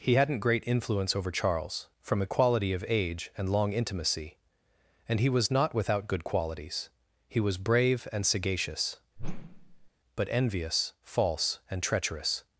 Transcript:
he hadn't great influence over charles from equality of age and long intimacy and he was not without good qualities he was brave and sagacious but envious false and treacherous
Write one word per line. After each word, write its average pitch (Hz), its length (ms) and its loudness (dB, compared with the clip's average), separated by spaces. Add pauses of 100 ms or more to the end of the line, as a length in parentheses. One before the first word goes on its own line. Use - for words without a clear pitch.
he 123 120 4
hadn't 139 240 4
great 117 260 2
influence 113 500 0
over 92 140 -2
charles 85 580 -2 (140)
from 101 220 0
equality 107 500 2
of 90 140 -2
age 90 500 0
and 95 100 -2
long 104 240 2
intimacy 87 680 -4 (680)
and 113 120 2
he 127 100 4
was 123 220 2
not 135 240 2
without 104 320 0
good 92 160 -2
qualities 82 640 -4 (400)
he - 100 0
was 101 200 0
brave 120 520 2
and 101 140 -2
sagacious 92 720 -2 (1200)
but 101 120 0
envious 104 720 -2
false - 600 -2 (100)
and 92 100 -2
treacherous - 640 -2 (160)